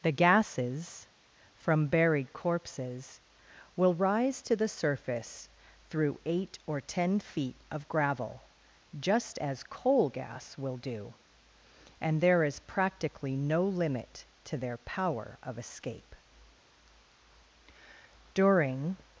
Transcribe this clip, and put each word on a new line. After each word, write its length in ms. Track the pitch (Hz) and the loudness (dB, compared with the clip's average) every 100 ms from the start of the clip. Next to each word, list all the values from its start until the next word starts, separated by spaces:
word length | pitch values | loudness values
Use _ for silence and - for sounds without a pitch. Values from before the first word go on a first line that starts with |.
'The 80 | 165 | 0
gases 960 | 139 175 202 214 - 123 139 170 - - _ _ _ - | 4 6 6 4 -4 -4 -4 -8 -14 -20 _ _ _ -20
(from 340 | _ - 156 147 | _ 2 2 4
buried 460 | 165 165 151 131 | 4 4 4 0
corpses) 880 | - 175 170 - - 127 127 131 - _ _ - - - | -4 -2 -2 -4 -8 -8 -8 -12 -20 _ _ -20 -20 -12
will 180 | - 180 | 2 2
rise 480 | 170 190 214 254 262 | 4 2 4 2 -2
to 140 | - | 0
the 120 | 214 220 | 0 0
surface 800 | - 151 139 - 120 - - - _ - - - | 0 0 0 -2 -6 -6 -18 -20 _ -20 -20 -6
through 300 | 156 151 - | 0 0 0
eight 320 | 156 170 196 - | -2 -2 -4 -10
or 160 | - 147 | -6 -6
ten 380 | - - 180 202 | -4 -2 2 0
feet 380 | - - 131 - - | -2 -4 -4 -6 -10
of 180 | 151 147 | -10 -2
gravel, 640 | 156 143 131 113 117 - _ _ _ _ 147 | 0 2 0 -6 -10 -18 _ _ _ _ -6
just 380 | 151 226 - - | 0 0 0 -6
as 260 | 147 131 | -4 -4
coal 460 | - - 254 269 147 | -10 -4 2 4 2
gas 480 | 131 123 123 - - | -2 -10 -12 -14 -8
will 200 | 135 127 | -6 -6
do, 360 | 131 113 101 - _ _ _ _ - - - - | -8 -8 -10 -16 _ _ _ _ -20 -20 -20 -6
and 200 | 160 156 | -2 2
there 240 | 175 180 | 4 4
is 160 | 151 139 | 2 -2
practically 760 | - - 190 - 156 - 135 | -6 -2 -2 -2 -6 -4 -4
no 280 | 135 143 160 | -2 0 2
limit 600 | 196 180 165 127 - - - _ | 2 0 0 -2 -6 -18 -20 _
to 140 | - 139 | -8 -6
their 200 | 123 120 | -6 -8
power 600 | - - 185 123 110 - | -8 -4 -2 -2 -8 -12
of 160 | - 117 | -10 -10
escape. 560 | - - 131 - - - _ - - _ _ _ _ - _ _ _ - _ _ - - - - - - - | -12 -10 -10 -10 -16 -20 _ -20 -20 _ _ _ _ -20 _ _ _ -20 _ _ -20 -20 -20 -20 -20 -20 -6
'During 640 | - 196 190 139 131 151 190 - _ | 2 6 6 4 0 -4 -6 -12 _